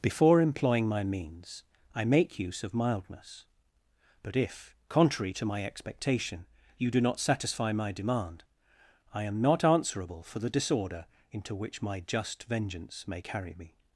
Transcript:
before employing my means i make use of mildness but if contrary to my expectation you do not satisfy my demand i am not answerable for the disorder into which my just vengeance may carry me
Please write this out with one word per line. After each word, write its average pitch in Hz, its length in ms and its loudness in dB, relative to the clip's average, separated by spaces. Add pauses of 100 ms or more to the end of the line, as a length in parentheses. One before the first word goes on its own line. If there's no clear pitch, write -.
before 160 400 8
employing 127 460 4
my 107 160 0
means 87 600 -6 (300)
i 113 120 -2
make 147 340 4
use 90 240 -6
of - 100 -8
mildness 113 720 -4 (800)
but 107 120 -8
if - 400 -2 (140)
contrary 143 440 4
to - 120 -6
my 104 180 -2
expectation - 840 -4 (300)
you 123 120 0
do 123 100 4
not 120 200 2
satisfy 120 520 0
my 107 200 -2
demand 98 520 -4 (720)
i 107 100 -4
am 104 180 -2
not 151 220 4
answerable 95 600 2
for - 160 -10
the 113 100 -2
disorder 98 560 -2 (260)
into 107 220 -8
which 101 280 -8
my 98 180 -6
just - 440 -6
vengeance 104 640 -6
may 90 140 -8
carry 90 360 -8
me 85 220 -18 (180)